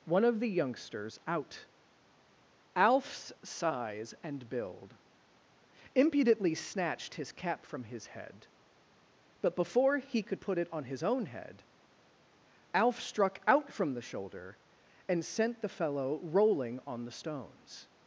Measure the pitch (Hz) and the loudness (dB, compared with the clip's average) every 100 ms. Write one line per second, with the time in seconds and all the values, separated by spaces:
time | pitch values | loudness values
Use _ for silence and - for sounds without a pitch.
0 | - 180 233 226 233 180 139 117 - 107 | 2 4 4 2 0 0 0 -4 -8 -8
1 | 107 - - 165 131 - - _ _ _ | -8 -8 -4 -4 -4 -14 -18 _ _ _
2 | _ _ _ _ _ _ _ 180 208 269 | _ _ _ _ _ _ _ 4 6 6
3 | - - - - - - 165 135 113 107 | 2 -12 -14 -16 -14 -4 -2 -2 -4 -6
4 | 117 - 165 139 117 127 98 95 101 - | -10 -10 -10 -8 -6 -6 -6 -10 -16 -20
5 | _ _ _ _ _ _ _ - - 262 | _ _ _ _ _ _ _ -20 0 4
6 | 302 285 240 226 185 160 - 196 170 123 | 4 6 4 4 4 0 -4 -2 -2 -2
7 | - - 143 - 180 151 - 143 107 117 | -8 -8 -10 -6 -4 -4 -6 -10 -8 -10
8 | - - - 104 - _ _ _ _ _ | -12 -14 -14 -16 -20 _ _ _ _ _
9 | _ _ _ _ 185 180 175 240 269 285 | _ _ _ _ 0 2 2 4 6 4
10 | - 226 202 190 - 175 170 160 127 131 | 0 -2 -2 -6 -2 0 0 -4 -6 -2
11 | 170 262 165 110 - 101 - _ _ _ | 0 0 -2 -8 -12 -16 -20 _ _ _
12 | _ _ _ _ _ _ _ 180 233 - | _ _ _ _ _ _ _ 2 2 0
13 | - - 190 - - 277 294 - 165 123 | -6 2 2 4 4 4 4 -2 -2 -2
14 | - 107 98 92 92 - _ _ _ - | -6 -8 -6 -10 -14 -16 _ _ _ -14
15 | - 175 - - 226 233 202 - 160 139 | 0 0 0 0 0 0 -8 -2 -2 0
16 | 131 151 170 175 214 170 120 127 - 120 | 0 -2 2 6 6 4 0 -4 -6 -8
17 | 120 - 160 147 107 - - - - _ | -8 -8 -8 -8 -10 -16 -20 -20 -20 _